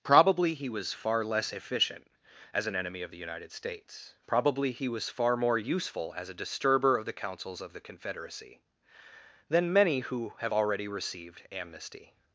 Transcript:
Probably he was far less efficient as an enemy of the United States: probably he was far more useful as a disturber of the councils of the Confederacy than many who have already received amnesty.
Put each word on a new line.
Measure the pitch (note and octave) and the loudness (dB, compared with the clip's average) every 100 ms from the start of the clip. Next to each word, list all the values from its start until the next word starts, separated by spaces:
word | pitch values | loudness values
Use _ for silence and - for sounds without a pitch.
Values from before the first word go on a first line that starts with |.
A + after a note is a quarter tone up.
Probably | - C#3+ E3+ F3+ F3 | 10 10 10 4 2
he | D3 C#3 | 0 -4
was | A2 F2+ | -4 -6
far | - A2+ A2+ | -4 0 0
less | A2 A2 - | 2 0 -2
efficient | G2 - - - - _ _ - - - | -10 -6 -2 -2 -2 _ _ -20 -20 -6
as | - | -4
an | G#2 | -2
enemy | F#2+ F#2 F#2 | -2 -4 -6
of | F2 | -8
the | E2+ | -8
United | E2+ E2 E2+ | -10 -10 -10
States: | - - F2 - - - _ - | -8 -8 -8 -14 -20 -20 _ 0
probably | A#2 C3 C3+ C#3 | 2 2 2 -2
he | A#2+ C3 | -2 -4
was | A2+ - | -2 -6
far | - A#2+ | 0 0
more | B2 A#2+ A#2 | 4 2 2
useful | A2 F3 - F#2 E2 E2+ | 0 -4 -4 -6 -6 -8
as | F#2 | -10
a | F#2 | -8
disturber | F#2+ - C3+ C3+ C3+ A#2+ | -8 0 2 4 4 2
of | |
the | A2 | -2
councils | - G2+ F#2 F#2+ F#2 | -6 -6 -6 -10 -8
of | F2+ | -10
the | F2 | -12
Confederacy | - F#2+ G#2 F2+ E2 - B1+ C2 _ _ _ - - - - - _ | -14 -10 -8 -8 -10 -12 -16 -20 _ _ _ -20 -20 -20 -20 -20 _
than | E3 F3 | 2 4
many | F#3+ G3 C3+ | 4 6 2
who | A#2+ B2 A2 - | -2 -4 -6 -6
have | A2+ | 0
already | G#2+ G#2+ G2+ G#2 | 2 2 0 -4
received | G2+ - F#2 E2+ F2 - | -6 -8 -8 -14 -18 -14
amnesty. | F#2+ F2 E2 - E2 E2 _ _ | -10 -10 -12 -14 -16 -20 _ _